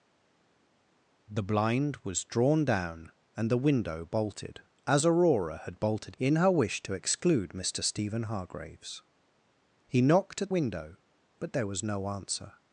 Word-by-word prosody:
The 110 +1 -3
blind 115 +7 0
was 95 -1 -2
drawn 145 +6 +3
down 85 - -2 0.3
and 110 +2 -2
the 125 +1 +2
window 90 - +1
bolted, 110 -2 -5 0.3
as 145 +3 +4
Aurora 165 - +4
had 95 0 -12
bolted 105 -3 -3
in 135 +7 +2
her 190 +4 +5
wish 150 -6 +1
to 95 - -5
exclude 100 - +1
Mister 95 0 -2
Stephen 105 +2 -1
Hargraves. 105 -5 -9 0.9
He 125 - +3
knocked 185 +10 +4
at 195 -1 -4
window, 100 - -3 0.4
but - - -8
there - - -1
was 100 -2 -4
no 100 -2 -4
answer. 100 -2 -6
110 Hz, 140 wpm, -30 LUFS, 95-145 Hz, 0.9 s, her